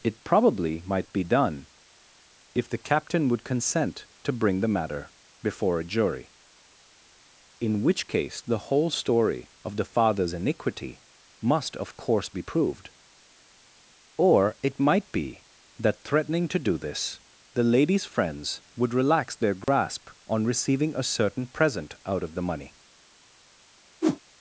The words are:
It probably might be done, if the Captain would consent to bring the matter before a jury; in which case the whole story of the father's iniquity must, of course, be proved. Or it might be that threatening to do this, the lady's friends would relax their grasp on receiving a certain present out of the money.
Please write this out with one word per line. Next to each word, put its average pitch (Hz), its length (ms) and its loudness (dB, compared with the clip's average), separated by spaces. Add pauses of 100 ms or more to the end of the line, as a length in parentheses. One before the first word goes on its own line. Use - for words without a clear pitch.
It - 200 -4
probably 98 600 2
might 95 280 -2
be 98 100 0
done, 87 440 0 (880)
if 120 120 0
the 113 120 -6
Captain 151 480 0
would 117 160 2
consent 127 640 -2 (160)
to 135 100 -2
bring 104 280 2
the 110 60 2
matter 78 440 -2 (320)
before 98 360 0
a 82 40 -4
jury; 85 480 -2 (1300)
in 107 240 0
which 170 240 0
case - 340 -2
the 110 300 -2
whole 151 180 2
story 110 600 0 (120)
of 101 120 -8
the 104 100 -2
father's 98 480 2
iniquity 90 680 -6 (360)
must, 135 380 0
of - 200 -8
course, 107 320 0
be 90 120 -6
proved. 90 520 -4 (1200)
Or 110 480 6
it 139 160 -2
might 151 320 2
be 80 320 -4 (340)
that 110 280 0
threatening 156 420 0
to 175 120 -2
do 107 180 0
this, - 420 -8 (360)
the 120 100 2
lady's 147 400 4
friends - 560 -4 (160)
would 117 160 -2
relax 135 420 0
their 101 200 0
grasp 104 560 -2 (180)
on 110 160 0
receiving 135 500 0
a 131 80 -2
certain 120 420 -2
present 117 500 -2 (100)
out 92 180 -2
of 82 120 -10
the 90 80 -2
money. 80 300 -6 (1700)